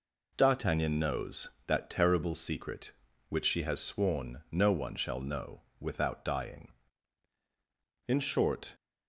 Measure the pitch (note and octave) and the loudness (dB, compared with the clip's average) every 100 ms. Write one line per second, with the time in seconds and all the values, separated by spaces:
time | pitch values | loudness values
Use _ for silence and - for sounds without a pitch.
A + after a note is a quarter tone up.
0 | _ _ _ - C3+ C3 G2 D#2+ D#2+ D2+ | _ _ _ 4 4 4 2 2 2 2
1 | D2+ A#1+ G1+ - - _ - D#2 - - | 0 -2 -4 -6 -8 _ -2 -2 0 2
2 | F2+ F2+ E2+ D#2+ - D#2 - A1+ - _ | 4 4 0 0 0 -2 -6 -10 -12 _
3 | _ _ _ D#2+ - F2 D#2 D2 - - | _ _ _ -2 0 0 2 4 2 2
4 | G2+ D2+ B1+ B1+ - E2+ G#2 E2+ B1 - | 0 0 -4 -12 -4 2 4 2 -2 -4
5 | - C2 C2+ C#2+ G1+ G1+ _ _ D2+ - | -4 -4 -4 -4 -6 -14 _ _ -8 -2
6 | C#2+ - - C#2 A#1 - - _ _ _ | -2 -2 -4 -4 -4 -12 -18 _ _ _
7 | _ _ _ _ _ _ _ _ _ _ | _ _ _ _ _ _ _ _ _ _
8 | - C#3 C#3 - F2 C2 - - _ _ | -2 0 0 0 0 0 -8 -18 _ _